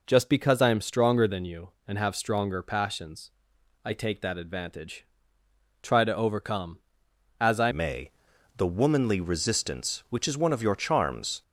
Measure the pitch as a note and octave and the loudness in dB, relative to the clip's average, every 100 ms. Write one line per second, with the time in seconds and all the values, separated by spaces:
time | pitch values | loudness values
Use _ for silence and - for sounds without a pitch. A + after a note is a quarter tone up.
0 | - B2+ - C#3+ C#3 B2+ B2 A2 - - | 6 4 4 2 2 4 4 4 0 2
1 | A#2 A#2+ A2 F#2+ F2+ E2+ F2 _ - G2+ | 4 4 2 0 -6 -10 -14 _ -8 -2
2 | G#2 G2 - G#2 G2+ F#2 - G#2 G2+ - | -2 -4 -4 -2 -2 -4 -4 -2 -2 -6
3 | - D#3+ - _ _ _ _ _ - G#2+ | -12 -16 -20 _ _ _ _ _ -8 -4
4 | A2+ G2+ F#2 F2 E2+ F#2 F2 - D#2+ - | -4 -4 -6 -6 -8 -8 -8 -12 -14 -16
5 | _ _ _ _ _ _ _ _ - A#2+ | _ _ _ _ _ _ _ _ 2 2
6 | A2+ G2 A2+ G#2 - G#2 E2+ E2+ _ _ | 4 0 -2 -2 -4 -6 -6 -14 _ _
7 | _ _ _ _ A2+ A2+ A#2 A#2+ D#2+ B1+ | _ _ _ _ 2 4 0 2 -2 -4
8 | - _ _ _ _ - F#2 F2+ C#3+ D3 | -10 _ _ _ _ -2 -2 2 4 4
9 | A#2+ G2 E2+ E2+ A2+ A2 - C2+ - - | 2 0 0 0 0 -2 -4 -6 -6 -8
10 | _ B2 - C#3+ E3 C3+ A2 G2 - D3+ | _ -4 -4 0 0 2 0 0 0 2
11 | D2+ A#1 - - _ | 2 -2 -8 -10 _